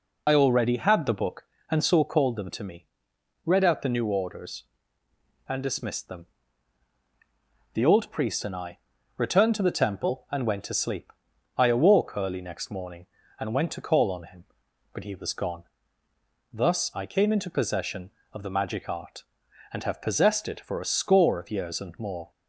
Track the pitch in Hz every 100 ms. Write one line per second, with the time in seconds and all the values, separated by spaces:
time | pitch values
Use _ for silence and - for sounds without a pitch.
0 | _ _ - 151 139 120 117 120 190 214
1 | 135 107 95 - _ _ _ 156 - 170
2 | 143 - 131 110 98 - 101 85 _ _
3 | _ _ _ _ - 190 185 156 131 120
4 | 110 98 90 92 87 - _ _ _ _
5 | _ _ _ _ - 135 135 - 113 -
6 | - 87 87 _ _ _ _ _ _ _
7 | _ _ _ _ _ _ _ 110 131 214
8 | - - 123 - 104 92 87 - _ _
9 | _ - 117 185 226 214 185 - 110 98
10 | - 131 _ 143 113 101 - 107 - 98
11 | - _ _ _ _ - 123 120 170 202
12 | - 104 95 92 90 87 - 98 90 87
13 | 95 _ _ _ 110 120 165 - - 156
14 | 110 90 87 90 - _ _ _ _ -
15 | 101 92 90 - 92 85 - _ _ _
16 | _ _ _ _ _ 107 135 185 - 101
17 | 95 - 208 214 180 - 120 101 - 98
18 | 90 _ _ 107 98 92 98 101 - 87
19 | 85 - _ _ _ - - 110 107 -
20 | - 104 202 - - 82 - 92 90 -
21 | - 190 156 101 - 104 87 82 95 85
22 | 107 90 82 _